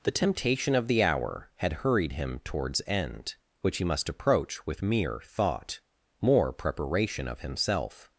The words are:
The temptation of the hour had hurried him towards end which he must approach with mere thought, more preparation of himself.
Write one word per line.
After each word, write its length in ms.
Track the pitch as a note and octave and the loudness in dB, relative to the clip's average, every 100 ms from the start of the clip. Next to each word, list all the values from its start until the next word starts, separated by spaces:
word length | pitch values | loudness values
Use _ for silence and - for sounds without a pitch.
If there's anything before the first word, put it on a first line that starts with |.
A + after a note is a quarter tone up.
The 80 | - | 0
temptation 640 | - F#3+ F#3+ A#2+ C3 - | 2 0 2 0 0 2
of 120 | C3 A#2 | 2 4
the 160 | A#2 | 4
hour 480 | F#2 C#2 A1 G1+ - _ | 4 2 -2 -6 -14 _
had 160 | F2+ | -2
hurried 420 | D#2 C3+ A#2 D#2 | 0 2 2 2
him 260 | C2+ C2+ B1+ | -2 -4 -4
towards 380 | - D#2 C2+ C2+ - | -6 -4 -2 -4 -2
end 480 | G2+ C#2+ A1+ - - _ _ F#2+ | -2 -2 -6 -12 -14 _ _ -4
which 120 | - | 0
he 60 | |
must 240 | F2+ D#2 - | 0 0 -2
approach 560 | - - A2 C#2 - | -2 2 2 0 -8
with 200 | - D2 | -8 -4
mere 380 | G2 A2+ D#2 A1 | 0 0 0 -4
thought, 560 | - - G2 G#1+ - - _ _ _ _ | -8 0 0 0 -8 -16 _ _ _ _
more 320 | A2+ C3+ C#2 | 4 4 4
preparation 760 | - D#2 - C#2 F2 A2 - C2 | -2 -4 -2 -2 0 0 -2 -6
of 140 | A#1+ | -6
himself. 720 | C#2 C2+ - F#2+ A1 - - | -8 -4 -2 -2 -4 -10 -20